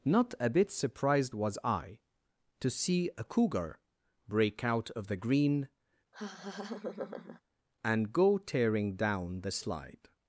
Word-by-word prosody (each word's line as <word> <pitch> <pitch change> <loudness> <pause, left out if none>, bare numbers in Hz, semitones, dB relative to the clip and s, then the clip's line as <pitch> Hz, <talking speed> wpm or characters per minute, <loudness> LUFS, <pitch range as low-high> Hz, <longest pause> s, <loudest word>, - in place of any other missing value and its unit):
Not 245 +2 +4
a 120 -1 +2
bit 195 - +4
surprised 140 - +1
was 105 -1 -2
I - - -2 0.6
to 130 - +1
see 180 +6 +1
a - - -7
cougar 90 - 0 0.5
break 105 +1 +2
out 115 -1 0
of 110 -4 -8
the 100 - -3
green, 140 +6 +2 2.1
and 110 -1 +1
go 195 +3 +6
tearing 110 - +1
down 95 -3 -2
the 100 +1 -5
slide. - - -6
115 Hz, 125 wpm, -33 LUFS, 105-145 Hz, 2.1 s, go